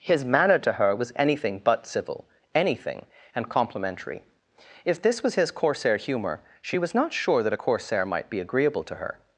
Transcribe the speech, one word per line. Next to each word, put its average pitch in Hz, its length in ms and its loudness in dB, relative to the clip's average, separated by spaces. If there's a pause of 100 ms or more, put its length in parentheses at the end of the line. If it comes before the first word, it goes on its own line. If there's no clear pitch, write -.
His 147 220 2
manner 160 340 4
to 113 140 0
her 101 220 2
was 120 200 -4
anything 139 480 0
but 117 220 2
civil, - 400 -6 (300)
anything 151 500 -2 (300)
and 113 120 -4
complimentary. 95 760 -4 (600)
If 170 160 0
this 233 220 2
was 254 140 0
his 175 160 2
Corsair 131 460 0
humour, 104 440 -4 (180)
she - 200 -4
was 175 160 -2
not 294 180 2
sure 127 300 2
that 107 100 2
a 104 40 0
Corsair 104 520 0
might 92 240 -4
be 107 80 -4
agreeable 107 460 0
to 78 100 -10
her. - 240 -8 (200)